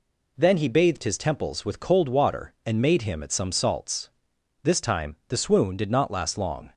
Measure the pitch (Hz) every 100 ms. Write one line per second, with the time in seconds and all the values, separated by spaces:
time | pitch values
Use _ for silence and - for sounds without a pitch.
0 | _ _ _ - 165 190 147 135 175 156
1 | 110 92 156 147 80 69 104 - - 185
2 | 143 131 127 - - _ - 110 139 175
3 | 110 80 73 - 95 - 120 80 - -
4 | - _ _ _ _ _ 143 175 - 90
5 | 76 - _ 123 - 202 101 95 101 123
6 | 139 95 87 - 92 67 76